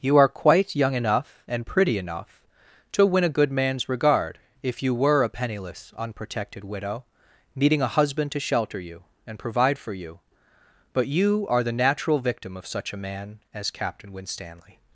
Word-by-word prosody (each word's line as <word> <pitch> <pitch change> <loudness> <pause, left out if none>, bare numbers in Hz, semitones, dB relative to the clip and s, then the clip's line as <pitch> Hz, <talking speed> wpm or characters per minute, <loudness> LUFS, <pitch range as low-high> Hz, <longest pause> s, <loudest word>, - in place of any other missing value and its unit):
You 140 +2 +5
are 140 -1 +10
quite 165 +8 +4
young 135 -2 +2
enough 120 +2 0
and 120 -1 -4
pretty 175 - +2
enough 85 -3 -9 0.5
to 200 - +7
win 185 -2 +3
a 175 - +4
good 145 -1 +3
man's 135 -1 0
regard, 135 +3 +2 0.2
if 125 -2 -4
you 130 -2 +1
were 140 +2 +4
a - - 0
penniless 105 -7 -7
unprotected 110 -2 -8
widow, 100 +3 -6 0.5
needing 145 +1 +3
a 125 - -1
husband 150 0 +2
to 145 - -3
shelter 115 -7 -1
you 85 -1 -13 0.2
and 110 -1 -10
provide 125 +4 +2
for 110 -6 -8
you. 85 -3 -11 0.7
But 125 -2 +1
you 205 +8 +2
are 125 0 +3
the 120 - -2
natural 135 +5 +2
victim 120 -8 -4
of 95 - -13
such - - -5
a 100 - -9
man 100 +2 -9
as 105 -2 -3
Captain 100 - -7
Winstanley." 95 -1 -11
125 Hz, 175 wpm, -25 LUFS, 100-145 Hz, 0.7 s, are